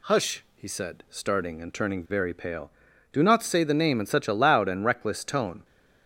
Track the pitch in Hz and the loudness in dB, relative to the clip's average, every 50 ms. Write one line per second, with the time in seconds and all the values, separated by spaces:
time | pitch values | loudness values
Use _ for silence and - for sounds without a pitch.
0 | - - 208 196 - - - - _ _ _ _ - 98 - - 98 85 - - | 2 2 2 2 2 -2 -6 -10 _ _ _ _ -12 -10 -8 -6 -8 -8 -8 -14
1 | - _ - - - - 101 98 87 87 80 78 82 85 - - 107 101 98 92 | -20 _ -16 -6 -2 0 0 0 -2 -4 -8 -10 -12 -12 -6 -4 -4 -2 -2 -6
2 | 82 - 101 101 92 87 85 - - 90 82 80 71 - _ _ _ _ _ _ | -6 -4 -2 -2 -2 -2 -4 -6 -8 -8 -8 -8 -10 -14 _ _ _ _ _ _
3 | _ _ - 131 156 202 233 226 - - - 175 165 147 147 151 160 160 135 113 | _ _ 0 2 4 6 4 4 2 0 0 0 2 2 2 2 2 2 2 0
4 | 101 - - 143 - - 104 104 131 156 147 117 101 95 90 95 101 117 120 - | 0 0 0 0 0 0 0 4 6 6 6 6 4 0 -2 0 0 0 -2 0
5 | - 107 101 - - - - 139 117 90 82 - - _ _ _ _ _ _ _ | -4 -6 -6 -6 -8 -4 -4 -4 -4 -4 -8 -12 -18 _ _ _ _ _ _ _
6 | _ | _